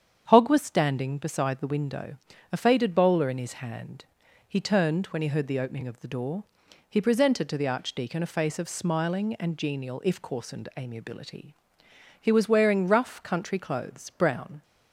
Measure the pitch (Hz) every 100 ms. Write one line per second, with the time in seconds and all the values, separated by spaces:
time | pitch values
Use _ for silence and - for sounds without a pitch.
0 | _ _ - 226 233 294 - 185 147 131
1 | 131 139 160 - 135 131 135 147 143 135
2 | - 139 _ - _ 180 233 254 226 175
3 | 185 175 135 127 123 - 120 113 120 131
4 | - _ _ _ _ 196 - 208 160 165
5 | 190 160 156 151 139 135 131 139 127 117
6 | 127 127 127 180 - _ _ - _ 208
7 | 226 233 277 247 156 147 139 127 - -
8 | 123 165 170 - 156 - 170 - 175 160
9 | 165 185 214 - 170 156 151 139 127 127
10 | 185 - - 127 - 117 113 - 127 113
11 | 113 110 - - 143 _ _ _ _ -
12 | - _ - 220 214 220 214 196 185 214
13 | 254 - - 170 - 190 - 131 - -
14 | - _ 165 123 - 147 _ _ _